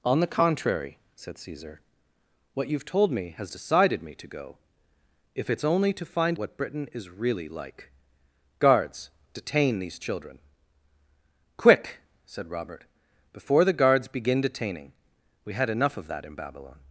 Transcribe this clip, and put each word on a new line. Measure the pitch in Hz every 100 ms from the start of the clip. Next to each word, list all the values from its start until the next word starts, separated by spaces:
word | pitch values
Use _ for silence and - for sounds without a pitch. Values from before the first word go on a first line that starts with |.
"On | 123 143
the | 170
contrary," | - 170 160 120 87 69 - _
said | - - 85
Caesar, | - 76 78 78 _ _ _ _ _ _ _
"what | - 131
you've | 147 -
told | 190 208
me | 117 87 80
has | 98
decided | - - 165 190 101
me | 78
to | 71
go, | 71 78 67 67 _ _ _ _ _ _ _
if | - 120
it's | 117
only | 151 180 202
to | 196 165 -
find | 165 -
what | 104 -
Britain | 127 147 143
is | 120 92
really | 92 120 101 78
like. | 80 69 - - _ _ _ _ _ _ _
Guards, | 139 120 78 - - _ _
detain | - - 147 139 104
these | 90 -
children." | - 92 73 67 _ _ _ _ _ _ _ _ _ _ _ -
"Quick," | 233 190 - - _ _ _
said | - 85
Robert, | 85 82 85 - _ _ _ _
"before | - - 143
the | 180 151
guards | 131 131 117
begin | 123 113 131
detaining. | 135 - 110 85 71 _ _ _ _ _
We | -
had | 104 120
enough | 110 139 -
of | 78
that | 76 73
in | 76
Babylon." | 73 71 67 65 69